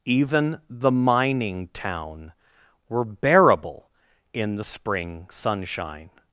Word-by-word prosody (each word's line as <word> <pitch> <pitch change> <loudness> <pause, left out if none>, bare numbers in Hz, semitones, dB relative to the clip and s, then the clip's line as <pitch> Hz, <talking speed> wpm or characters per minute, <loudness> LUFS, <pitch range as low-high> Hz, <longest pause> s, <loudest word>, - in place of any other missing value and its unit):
Even 150 +4 +1
the 125 +2 +1
mining 125 -7 +1
town 80 -3 -9 0.6
were 120 +1 -1
bearable 140 - +4 0.4
in 105 -2 -3
the 105 - -6
spring 90 -5 -6
sunshine. 90 -7 -6
105 Hz, 95 wpm, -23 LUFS, 90-125 Hz, 0.6 s, bearable